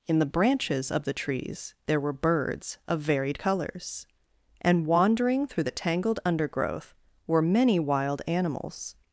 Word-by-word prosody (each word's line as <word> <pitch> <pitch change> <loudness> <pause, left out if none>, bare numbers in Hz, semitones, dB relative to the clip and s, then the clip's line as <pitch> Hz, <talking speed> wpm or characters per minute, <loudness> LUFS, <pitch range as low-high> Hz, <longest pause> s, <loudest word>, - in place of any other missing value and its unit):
In 160 -2 +3
the 155 - +4
branches 165 - +1
of 150 - -1
the 140 - -2
trees 135 -3 -5
there 155 -1 +2
were 145 0 -2
birds 160 0 -1
of 170 -2 -1
varied 145 -2 0
colors, 180 -1 -3 0.5
and 175 -2 +3
wandering 230 - +4
through 170 -11 -2
the 125 - -3
tangled 180 - -1
undergrowth 160 -4 -2 0.3
were 160 0 +4
many 205 +4 +4
wild 140 -2 0
animals. 170 -3 -3
165 Hz, 145 wpm, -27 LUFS, 145-180 Hz, 0.5 s, the